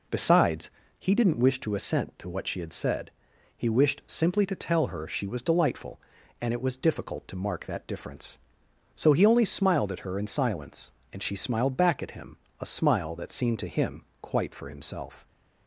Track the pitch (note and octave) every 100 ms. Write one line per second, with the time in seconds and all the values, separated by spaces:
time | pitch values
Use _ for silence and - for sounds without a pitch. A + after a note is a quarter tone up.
0 | _ A#2 - F3 G2+ D#2+ - _ _ _
1 | - G3+ G#3 A#2+ B2 C3 A2 G2+ - D3+
2 | F2+ - F2+ F#2 - F#2 E2+ - C3+ E2+
3 | - _ _ _ _ _ A#2 A2 C#3+ -
4 | - - E3 F#3+ G3 F#3 - E3+ A#2+ E2+
5 | D#2 - G2 A#2 - E3+ D3+ - B1+ -
6 | _ _ - _ A#2+ A#2 C3 B2+ D#3+ -
7 | - D2 - F#2 G2+ F2 - E2+ - G2+
8 | - C#2 - - _ _ _ _ _ -
9 | D#3 C#3+ G#3 A#3 G#3+ - F#3+ E3 G2+ F#2
10 | F#2 G2 G#2 - B2+ E2+ C#2 - - _
11 | _ F#2+ - G2 - A2+ C3 C3 F3+ D3
12 | E2+ - - - _ _ - - D#3 A2
13 | D#2+ E2 F2 - A#2+ A2+ F2+ - A#2 -
14 | _ _ - A#2+ F2 - C#2 D2 - F2+
15 | C2+ - _ _ _ _